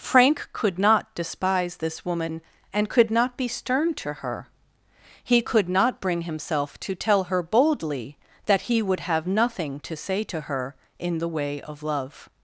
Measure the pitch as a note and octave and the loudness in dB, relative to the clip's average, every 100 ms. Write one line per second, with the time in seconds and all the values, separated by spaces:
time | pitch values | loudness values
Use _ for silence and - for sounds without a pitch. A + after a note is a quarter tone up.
0 | - C4 B3+ D#4 - - G3+ F3 G3+ A3 | 4 4 6 2 -6 -2 -2 2 4 4
1 | - - E3+ - F#3 F#3+ F3+ - D#3+ - | 0 -8 -8 -2 0 0 -2 -2 -4 -4
2 | F3 E3+ E3 D#3+ _ _ _ G#3 G#3 C4 | -4 -2 -4 -6 _ _ _ -4 2 4
3 | G3+ A3+ B3+ - B3 - - C4 E4 D#4+ | 4 2 0 -2 -6 -6 -2 0 0 -2
4 | - D3 B2+ G#2+ - _ _ _ _ _ | -6 -6 -4 -6 -8 _ _ _ _ _
5 | - - - A#3+ A#3 A3+ F3 F#3+ A#3+ - | -20 -20 2 2 4 0 2 2 2 0
6 | F#3+ E3+ E3+ D#3 - D3+ C#3+ - - F#3+ | -2 -2 -2 -6 -2 -2 -2 -6 -8 -4
7 | - G3+ E3+ F3+ E3 A3 D4+ C4 D#3 C#3 | 2 2 2 -2 2 4 4 2 -2 -4
8 | A#2 - _ _ - G3 - A#3 G3+ F#3 | -8 -14 _ _ 0 0 2 0 2 -2
9 | E3 D#3+ E3 G3+ A#3+ - D3+ C#3 - D#3 | 0 0 2 2 0 0 -6 -6 -8 -8
10 | - F#3+ G#3+ E3 C#3+ C#3 B2+ - _ _ | -4 -4 -2 -6 -4 -4 -4 -8 _ _
11 | F3 E3 E3 D#3+ C#3+ D3 - D3 D3+ D3 | -2 -2 -2 -2 -2 -4 -10 -8 -4 -2
12 | C3 - - _ | -4 -12 -20 _